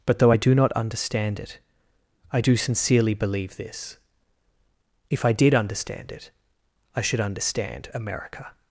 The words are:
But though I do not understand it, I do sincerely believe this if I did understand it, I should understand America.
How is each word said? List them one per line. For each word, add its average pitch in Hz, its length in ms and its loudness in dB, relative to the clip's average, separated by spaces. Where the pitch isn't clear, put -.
But 120 140 2
though 120 120 8
I 117 80 6
do 127 180 4
not 131 180 4
understand 110 640 -4
it, - 200 -14
I 127 80 2
do 120 180 4
sincerely 113 580 2
believe 98 420 -4
this - 400 -14
if - 160 -2
I 120 80 4
did 139 220 6
understand 104 560 -4
it, - 200 -14
I 123 60 -2
should 110 200 -2
understand 98 760 -4
America. 110 520 -10